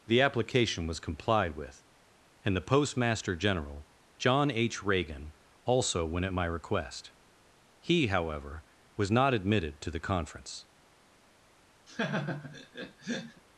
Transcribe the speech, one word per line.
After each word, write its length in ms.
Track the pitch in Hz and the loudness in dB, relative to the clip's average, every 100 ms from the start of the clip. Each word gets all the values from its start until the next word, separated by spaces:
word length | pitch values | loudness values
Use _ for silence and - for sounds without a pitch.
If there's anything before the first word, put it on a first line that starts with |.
| - | 4
The 140 | 117 | 4
application 640 | 139 117 110 127 110 - 82 | 6 2 2 2 2 0 -4
was 120 | 82 | -4
complied 560 | - 80 - 110 90 | -6 -4 2 2 2
with, 280 | 76 69 - _ _ _ _ _ _ | -4 -12 -14 _ _ _ _ _ _
and 120 | - | -2
the 120 | 92 - | -2 2
Postmaster 680 | 139 147 - 120 110 - | 2 2 0 0 0 -2
General, 500 | 85 101 90 73 73 - - _ - | 0 2 0 -4 -12 -16 -20 _ -2
John 320 | 127 135 143 | 2 4 2
H. 340 | 113 117 - | 0 -2 0
Reagan, 500 | 98 92 82 71 73 - _ _ | 0 0 0 -8 -12 -16 _ _
also 420 | - 127 - 90 | 0 2 2 -2
went 200 | 82 85 | -2 -2
at 80 | 92 | -2
my 140 | 90 | 0
request. 680 | 85 85 - 98 78 - - - _ _ _ _ _ _ | -2 -4 -2 -2 -2 -12 -16 -20 _ _ _ _ _ _
He, 280 | - 170 120 | 0 2 4
however, 560 | 95 82 76 71 78 - _ _ | 2 0 -4 -8 -12 -16 _ _
was 160 | - 98 | -2 2
not 220 | 117 135 | 4 4
admitted 480 | 117 90 107 78 73 | 4 2 2 0 -6
to 100 | - | -8
the 80 | 80 | -6
conference. 680 | - 92 - 76 - - - _ _ _ _ _ _ _ _ _ _ _ - - 175 143 143 147 - - - - - - - - 233 - _ | -2 -2 -2 -10 -16 -16 -18 _ _ _ _ _ _ _ _ _ _ _ -16 -6 -2 -2 -4 -6 -10 -16 -18 -16 -16 -14 -8 -8 -8 -18 _